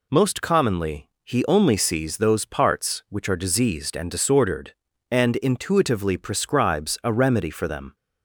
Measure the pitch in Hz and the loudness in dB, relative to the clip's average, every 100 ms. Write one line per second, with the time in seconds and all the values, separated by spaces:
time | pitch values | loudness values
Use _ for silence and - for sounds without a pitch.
0 | _ 143 202 - - 165 123 90 80 73 | _ 2 2 0 0 2 2 0 -2 -6
1 | - _ - 123 - 190 185 98 - 82 | -12 _ -4 -2 2 4 4 4 0 -2
2 | 78 - 107 110 - - 123 - - - | -4 -2 2 2 -2 0 2 2 -4 -8
3 | _ 101 - 90 92 117 123 78 73 69 | _ -8 -4 -2 0 0 0 -2 -6 -6
4 | 87 - - 139 104 71 71 _ _ _ | -6 -4 2 2 2 -2 -10 _ _ _
5 | _ 123 123 117 131 123 - 196 - 110 | _ 0 2 0 -2 -2 0 2 2 0
6 | 101 90 - 104 - 147 104 78 76 - | 0 -2 -4 -6 -2 0 2 0 -4 -4
7 | 120 110 135 117 82 - 85 73 67 _ | -2 2 2 2 -2 -6 -6 -6 -12 _
8 | _ _ | _ _